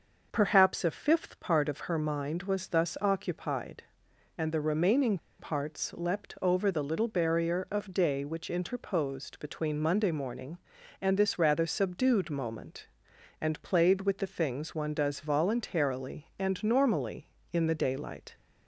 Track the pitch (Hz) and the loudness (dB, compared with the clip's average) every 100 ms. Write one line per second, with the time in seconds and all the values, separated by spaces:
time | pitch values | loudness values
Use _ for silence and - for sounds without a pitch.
0 | _ _ _ - 202 196 190 - 170 - | _ _ _ 0 4 6 6 4 -4 -2
1 | - 320 - - - 160 147 143 - 160 | 2 2 0 -16 0 2 2 -4 -4 -2
2 | 151 147 143 170 185 190 - 165 165 - | 0 -2 -2 -4 -2 -4 0 0 0 0
3 | 202 196 - 160 - 135 - - - _ | 0 0 -2 -4 -4 -4 -4 -14 -20 _
4 | _ _ _ - 160 156 151 151 175 269 | _ _ _ -4 -2 0 0 2 2 4
5 | 254 190 _ _ - 147 151 - - 170 | 2 0 _ _ -4 -2 -2 -6 -10 -4
6 | 170 202 - - 185 185 202 165 143 165 | -4 -4 -6 -2 0 2 2 0 -2 -2
7 | 226 185 165 165 165 175 185 208 196 185 | 0 2 2 2 0 -2 -2 -6 -2 2
8 | 165 139 143 165 - 175 180 247 - 175 | 2 2 -2 -6 -4 -4 -2 -6 -2 0
9 | 139 139 - - 156 - 156 147 156 202 | 0 -4 -10 -10 -10 -4 -2 0 2 2
10 | 202 156 135 123 131 175 _ - - - | 2 0 -4 -6 -10 -12 _ -20 -20 -4
11 | 190 196 208 - 156 151 165 - 190 175 | 0 2 2 4 2 4 0 0 -2 2
12 | 262 226 160 139 120 113 160 - - _ | 2 2 0 -4 -4 -6 -10 -16 -20 _
13 | _ - - _ 156 151 - 175 170 190 | _ -20 -20 _ -4 -4 0 4 4 4
14 | 190 190 190 - 151 127 156 160 151 151 | 0 -2 -6 -2 -2 -2 -4 -4 -2 0
15 | 147 143 147 147 180 233 - 165 143 131 | 0 -2 -2 0 2 0 -2 0 0 -2
16 | 131 143 - - 190 190 214 247 277 170 | -6 -10 -14 -4 -2 0 2 4 4 2
17 | 117 - - _ _ 170 160 160 135 135 | -2 -6 -12 _ _ 0 2 2 0 0
18 | 123 - - - _ _ | -6 -10 -14 -20 _ _